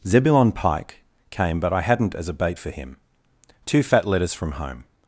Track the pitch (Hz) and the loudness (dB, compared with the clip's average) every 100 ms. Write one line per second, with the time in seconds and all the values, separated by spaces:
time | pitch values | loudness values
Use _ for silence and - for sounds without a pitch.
0 | 98 113 143 143 117 - 92 76 - - | 4 2 4 4 4 2 -2 -2 -8 -20
1 | _ _ _ - 87 82 85 92 87 120 | _ _ _ -4 -2 0 -2 -2 0 0
2 | 104 - 82 78 87 87 85 - 65 65 | 0 -4 -10 -4 -4 -4 -12 -12 -16 -18
3 | _ _ _ _ _ _ - 147 131 120 | _ _ _ _ _ _ 0 0 4 2
4 | 95 92 87 - 82 71 69 62 - _ | 2 0 0 -4 -8 -6 -10 -10 -18 _